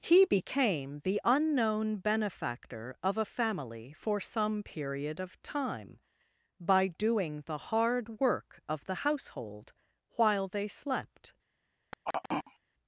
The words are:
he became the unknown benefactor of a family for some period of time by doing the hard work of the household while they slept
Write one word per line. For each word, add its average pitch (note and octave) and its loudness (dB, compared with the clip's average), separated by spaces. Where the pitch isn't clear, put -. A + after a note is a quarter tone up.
he F#4 8
became E3+ 0
the G3 0
unknown A3 2
benefactor D3 -4
of G3 0
a G#3+ -2
family C#3 -4
for G#3 -2
some G#3+ -2
period C#3+ -4
of F#3 -8
time B2 -6
by F#3+ 4
doing F3 0
the D#3 -4
hard A3+ 0
work G#3 0
of D3+ -2
the - -4
household A#2 -4
while G#3 4
they G3+ -2
slept - -6